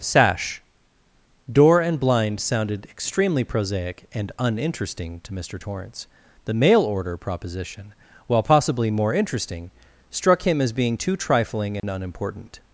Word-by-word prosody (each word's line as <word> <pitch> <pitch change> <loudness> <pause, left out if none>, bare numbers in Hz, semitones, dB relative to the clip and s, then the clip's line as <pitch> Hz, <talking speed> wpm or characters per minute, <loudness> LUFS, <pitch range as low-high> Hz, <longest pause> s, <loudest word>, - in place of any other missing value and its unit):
Sash, - - +3 0.9
door 150 +7 +8
and 165 -2 -1
blind 115 -6 +1
sounded 105 -3 -2
extremely 190 -9 0
prosaic 95 -5 -4
and 105 -4 -5
uninteresting 110 - -4
to 95 - -13
Mister 90 +1 -9
Torrance. 100 -1 -10 0.4
The 110 - -3
mail 200 - +7
order 95 - -3
proposition, 95 +3 -9 0.3
while 120 -3 +3
possibly 125 -5 +3
more 105 +2 0
interesting, 105 - -3 0.4
struck 180 - +3
him 165 -7 +2
as 125 -4 +1
being 120 -1 0
too 185 +10 -2
trifling 105 -3 0
and 100 0 -6
unimportant. 95 -2 -8
110 Hz, 130 wpm, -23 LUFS, 95-135 Hz, 0.9 s, door